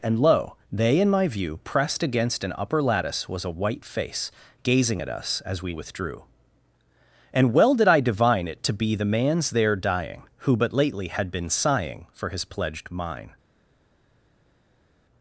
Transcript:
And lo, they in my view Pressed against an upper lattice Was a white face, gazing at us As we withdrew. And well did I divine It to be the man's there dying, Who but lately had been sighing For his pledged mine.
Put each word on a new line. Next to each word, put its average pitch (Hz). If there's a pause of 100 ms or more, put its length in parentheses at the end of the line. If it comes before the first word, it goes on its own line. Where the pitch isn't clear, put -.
And 113
lo, 151 (160)
they 113
in 202
my 190
view 92
Pressed -
against 120
an 92
upper 151
lattice 98
Was 92
a 90
white 95
face, - (320)
gazing 117
at 67
us -
As 87
we 90
withdrew. 78 (1080)
And 131
well 233
did 220
I 165
divine 113
It -
to 113
be 110
the 104
man's 135
there 110
dying, 90 (160)
Who 131
but 110
lately 98
had 92
been 87
sighing 85
For 92
his 90
pledged 80
mine. 82 (1900)